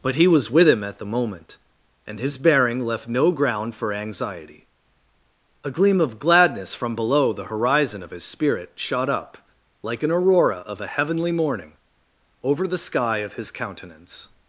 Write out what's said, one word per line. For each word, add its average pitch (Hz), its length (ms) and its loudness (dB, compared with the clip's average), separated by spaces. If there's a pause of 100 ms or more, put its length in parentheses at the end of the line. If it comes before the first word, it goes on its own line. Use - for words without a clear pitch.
But 127 140 -2
he 170 120 6
was 143 220 4
with 165 180 6
him 113 160 4
at 101 140 -8
the 104 80 -10
moment, 104 520 -6 (500)
and 110 120 -12
his 131 200 -4
bearing 131 440 2
left 113 240 -4
no 127 240 2
ground 117 440 -2
for 107 180 -4
anxiety. 101 720 -8 (960)
A 147 60 -6
gleam 190 320 2
of 120 160 0
gladness 151 560 4
from 117 220 -4
below 120 380 2
the 95 120 -8
horizon 117 560 0
of 85 80 -14
his 87 160 -8
spirit, - 500 -2
shot 131 340 -2
up, 104 280 -4 (460)
like 117 200 -4
an 156 80 0
aurora 170 560 2
of 104 140 -8
a 104 60 -6
heavenly 165 460 -2
morning, 131 420 -2 (680)
over 143 240 0
the 175 120 -2
sky 117 400 0
of 104 160 -6
his 110 180 -6
countenance. 90 760 -10 (180)